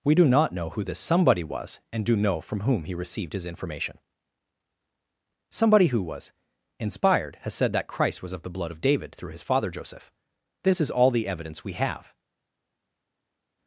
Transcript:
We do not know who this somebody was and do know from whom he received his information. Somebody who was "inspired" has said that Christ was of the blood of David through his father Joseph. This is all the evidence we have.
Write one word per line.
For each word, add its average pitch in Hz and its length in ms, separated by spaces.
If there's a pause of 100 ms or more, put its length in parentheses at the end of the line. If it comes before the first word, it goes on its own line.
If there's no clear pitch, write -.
We 151 120
do 170 100
not 139 260
know 85 200
who 104 120
this 87 160
somebody 143 440
was 69 360 (140)
and 110 120
do 117 100
know 101 260
from 101 200
whom 104 240
he 87 100
received 90 380
his 90 120
information. 85 540 (1500)
Somebody 208 380
who 123 140
was 78 300 (480)
"inspired" 104 640
has - 120
said 120 200
that - 140
Christ - 360
was 90 100
of 90 80
the 92 80
blood 85 220
of 82 100
David 107 320
through 82 180
his 78 120
father 127 260
Joseph. - 420 (520)
This 185 180
is 131 80
all 127 220
the 120 160
evidence 80 360
we 95 100
have. 90 400 (1500)